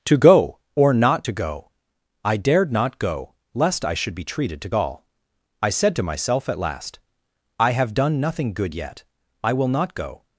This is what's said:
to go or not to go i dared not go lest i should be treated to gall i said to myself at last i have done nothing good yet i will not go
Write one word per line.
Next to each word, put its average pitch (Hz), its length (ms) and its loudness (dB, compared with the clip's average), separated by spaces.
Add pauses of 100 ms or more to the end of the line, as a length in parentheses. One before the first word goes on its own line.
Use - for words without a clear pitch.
to 151 120 4
go 135 440 6 (160)
or 143 180 4
not 120 320 2
to 117 80 -6
go 80 400 -8 (520)
i 107 140 0
dared 147 340 0
not 117 280 -2
go 78 340 -6 (200)
lest 156 300 -2
i 82 120 -2
should - 180 -6
be 85 100 -10
treated 87 380 -6
to 92 80 -12
gall 90 380 -4 (580)
i 107 80 0
said 202 260 0
to 104 60 -2
myself 90 460 -4
at 85 100 -6
last 78 400 -8 (600)
i 117 140 4
have 120 220 -2
done 143 260 0
nothing 143 320 -4
good 90 220 -4
yet 80 300 -10 (380)
i 117 100 0
will 131 160 0
not 151 260 -2
go 71 280 -10 (160)